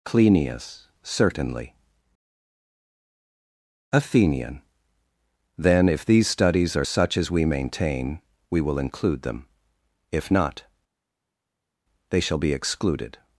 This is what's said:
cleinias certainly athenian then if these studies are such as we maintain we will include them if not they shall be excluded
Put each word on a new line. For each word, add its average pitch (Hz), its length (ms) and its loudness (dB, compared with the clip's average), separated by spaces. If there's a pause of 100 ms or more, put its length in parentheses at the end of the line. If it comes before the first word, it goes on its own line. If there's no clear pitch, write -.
cleinias 87 840 2 (160)
certainly 62 720 -4 (2250)
athenian 71 720 2 (920)
then 90 320 4
if 76 160 -2
these 110 240 4
studies 90 480 0
are 69 80 0
such 87 340 0
as 87 160 -2
we 82 140 2
maintain 69 760 -4 (300)
we 85 100 0
will 73 180 -2
include 69 440 -4
them 60 240 -8 (680)
if 80 180 -6
not 92 340 0 (1400)
they 92 120 0
shall 80 180 -4
be 76 160 0
excluded 69 680 -4 (200)